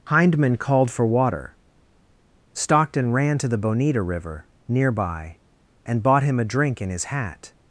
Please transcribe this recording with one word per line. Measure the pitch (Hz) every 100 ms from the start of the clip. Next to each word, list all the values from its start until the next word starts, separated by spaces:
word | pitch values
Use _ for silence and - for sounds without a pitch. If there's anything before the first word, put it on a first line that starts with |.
| -
Hindman | 151 175 151 135 120
called | - 135 127
for | -
water; | 113 120 127 76 64 _ _ _ _ _ _ _ _ _ _
Stockton | - - 151 156 143 123
ran | 123 143 147
to | 131
the | 113
Bonita | 110 110 147 127
river, | 90 87 82 78 - _ -
nearby, | 123 135 107 90 80 80 82 _ _ _ _
and | - 120
bought | 120 139
him | 143 123
a |
drink | 110 127 147 120
in | 95
his | 90
hat. | - 143 104 73 - _ _